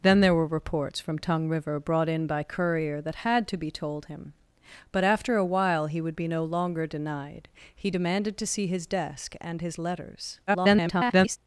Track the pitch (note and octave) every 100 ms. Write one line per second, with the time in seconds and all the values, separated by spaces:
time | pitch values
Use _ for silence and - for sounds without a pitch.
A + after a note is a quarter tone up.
0 | F#3+ G3 F#3+ E3+ D#3+ D#3 - D#3+ C#3 -
1 | - D#3 - D#3+ D#3+ D#3+ D3+ D3 C#3+ D#3+
2 | D#3+ D#3+ D#3 D3+ D3+ - F3 E3 D#3 D3
3 | D#3+ - A#3 A#3+ G#3+ F3+ D#3 - D3+ D3+
4 | - D3 - - _ _ - - - F#3+
5 | F#3+ G#3+ - A3 F3+ F#3 F#3+ E3 D3+ E3
6 | D#3+ D#3+ E3 E3 D#3+ E3+ F3+ E3 D#3+ D3+
7 | D3+ D3 C#3+ D#3 - - - - G3+ F3+
8 | F3 F#3+ G#3+ G3+ G#3+ - F#3+ F3+ E3 F#3+
9 | D#3 C#3+ - - E3+ E3+ E3+ D#3+ E3 F3+
10 | - - - - - G3 F#3+ G#3 E3+ F3+
11 | A#3+ F#3 F#3+ -